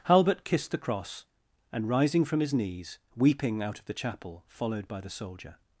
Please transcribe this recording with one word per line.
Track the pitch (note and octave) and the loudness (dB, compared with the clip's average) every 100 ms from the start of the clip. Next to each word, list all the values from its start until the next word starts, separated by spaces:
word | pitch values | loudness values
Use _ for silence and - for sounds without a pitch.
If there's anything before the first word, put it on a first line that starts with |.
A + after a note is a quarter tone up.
Halbert | - F#3 F#3 - | 8 6 6 0
kissed | - D#3+ - | -2 -2 -2
the | D3 | -6
cross, | - G#2 G2 - - _ _ _ _ | -4 -6 -6 -14 -18 _ _ _ _
and | A#2 A2 | -6 0
rising | B2 D3 E3+ | 2 4 2
from | D3 D#3 | 2 0
his | D3 | 0
knees, | C3+ G2 F2+ E2+ - _ | 0 0 -6 -12 -18 _
weeping | - C#3 D3 B2+ A2 | 4 4 4 -2 -2
out | G#2 - | -4 -6
of | |
the | - | -10
chapel, | - B2 G#2 F2+ E2+ _ | -6 -6 -8 -12 -14 _
followed | - A#2 G#2+ G2 | -6 -4 -4 -6
by | G2 | -10
the | F#2 | -10
soldier. | - G2 F#2 D#2 D2 _ _ | -10 -12 -12 -16 -18 _ _